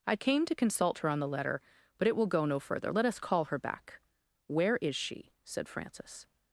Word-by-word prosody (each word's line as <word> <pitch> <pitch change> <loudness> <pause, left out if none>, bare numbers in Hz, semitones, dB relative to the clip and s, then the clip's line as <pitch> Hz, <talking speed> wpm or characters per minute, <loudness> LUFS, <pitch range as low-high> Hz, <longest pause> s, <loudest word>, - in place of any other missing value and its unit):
I 220 - +4
came 270 +8 +3
to 330 -1 -1
consult 200 - +2
her 160 - +1
on 145 0 +1
the 140 - -1
letter, 140 0 -2 0.4
but 190 - +3
it 225 - +4
will 225 - +4
go 175 -6 +2
no 140 -2 +1
further; - - -3
let 225 +3 +3
us 240 -5 +1
call 175 -4 +1
her 145 -1 -3
back. - - -8 0.5
Where 180 +11 +3
is 150 - -2
she?" - - -5
said - - -6
Francis. - - -11
175 Hz, 220 wpm, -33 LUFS, 145-225 Hz, 0.5 s, I